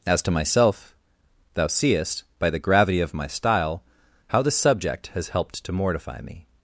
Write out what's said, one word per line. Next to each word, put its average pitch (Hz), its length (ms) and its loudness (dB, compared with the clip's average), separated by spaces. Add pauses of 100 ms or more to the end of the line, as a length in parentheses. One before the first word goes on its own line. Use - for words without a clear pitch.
As 87 180 2
to 95 80 0
myself, 101 640 2 (580)
thou 82 140 0
seest, - 560 0 (140)
by 87 120 0
the 80 100 -4
gravity 95 400 4
of 82 140 -2
my 73 140 -6
style, 90 560 -2 (440)
how 123 140 0
the 139 100 0
subject 90 560 0
has - 220 -8
helped - 340 -4
to - 80 -8
mortify 92 500 -4
me. 82 280 -16 (140)